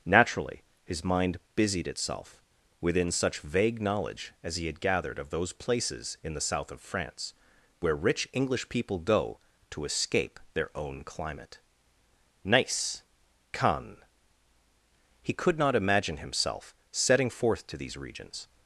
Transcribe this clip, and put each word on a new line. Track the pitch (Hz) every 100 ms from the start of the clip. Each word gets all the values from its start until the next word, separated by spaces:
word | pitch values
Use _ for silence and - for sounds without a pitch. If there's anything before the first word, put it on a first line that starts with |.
Naturally, | - 101 120 - 69 - _ _
his | - 85
mind | 90 90 92 87 _
busied | - 107 95 73
itself | 67 - 50 - - _ _ _ _
within | 87 87 87
such | - 92 -
vague | 76 90 113 117
knowledge | 101 104 65 55 - _
as | 85
he | 85
had | 82 80
gathered | 95 92 71 62
of | 71
those | 80 90
places | - - 123 - 60 - -
in | 82
the | 73
South | - 78 69
of | 71
France, | - 98 65 - - _ _ _ _ _
where | 82
rich | 76 98 156 -
English | 127 131 123 -
people | 120 - 95
go | 82 104 58 - _ _ _
to | -
escape | 71 - - 110 67 - -
their | - -
own | - 73 67
climate: | 73 - 78 76 - - _ _ _ _ _ _ _ _
Nice, | 95 123 - - - - _ _ _ _ _
Cannes. | - 120 71 60 - _ _ _ _ _ _ _ _ _ _ _ _
He | -
could | - 185 156
not | 143
imagine | 123 98 101 98 76
himself | - - - 52 - _ _
setting | - - 127 127
forth | - 117 95 -
to | 73
these | 65
regions. | 71 65 - - - - _